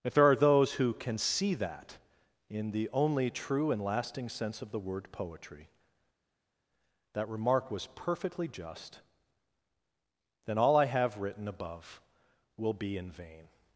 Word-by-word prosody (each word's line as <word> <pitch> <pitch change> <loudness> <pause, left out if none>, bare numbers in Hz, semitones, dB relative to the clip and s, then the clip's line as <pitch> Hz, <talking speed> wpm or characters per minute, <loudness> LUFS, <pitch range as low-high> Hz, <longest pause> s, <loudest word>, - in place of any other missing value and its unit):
If 125 - -3
there 145 -1 +10
are 140 - +8
those 140 -1 +6
who 125 -4 +1
can 115 -1 -5
see 195 - +2
that - - -7 0.5
in 105 0 -5
the 110 +1 -2
only 135 -2 +2
true 140 +5 -1
and 105 - -1
lasting 120 +4 -3
sense 110 -2 -6
of 105 - -10
the 110 - -4
word 95 0 -8
poetry, 85 -4 -11 1.4
that 105 0 -3
remark 125 +4 +1
was - - -6
perfectly 175 +4 -4
just, 80 - -13 1.4
then 110 -1 -3
all 145 +6 +7
I 145 -1 +7
have 125 -5 0
written 100 +1 -6
above 85 -4 -11 0.6
will 110 0 -1
be 100 -1 -5
in 90 -1 -8
vain. 80 -1 -18
110 Hz, 150 wpm, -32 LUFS, 100-135 Hz, 1.4 s, there